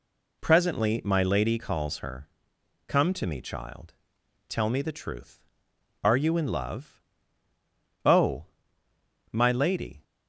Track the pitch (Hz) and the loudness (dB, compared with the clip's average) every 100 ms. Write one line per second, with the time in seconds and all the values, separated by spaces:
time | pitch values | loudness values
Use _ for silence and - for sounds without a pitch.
0 | _ _ _ _ - 165 175 - 107 110 | _ _ _ _ 4 4 4 0 0 0
1 | 101 95 92 101 107 113 - 82 76 - | 2 2 4 2 2 -2 -2 -2 -2 -6
2 | 69 65 73 _ _ _ _ _ - 143 | -8 -10 -14 _ _ _ _ _ 0 2
3 | 151 - 98 71 - 62 58 - - _ | 2 0 -4 -4 -6 -10 -10 -14 -18 _
4 | _ _ _ _ _ - 110 131 151 147 | _ _ _ _ _ -2 -2 -2 -4 -8
5 | - 62 - _ _ _ _ _ _ _ | -8 -10 -12 _ _ _ _ _ _ _
6 | 104 123 156 165 143 78 62 98 147 _ | 2 2 2 0 -2 -2 -4 -8 -12 _
7 | _ _ _ _ _ _ _ _ _ _ | _ _ _ _ _ _ _ _ _ _
8 | - 180 113 69 - _ _ _ _ _ | 4 4 4 -2 -10 _ _ _ _ _
9 | _ _ _ 110 123 123 151 190 60 69 | _ _ _ 0 0 2 0 -2 -6 -12
10 | _ _ | _ _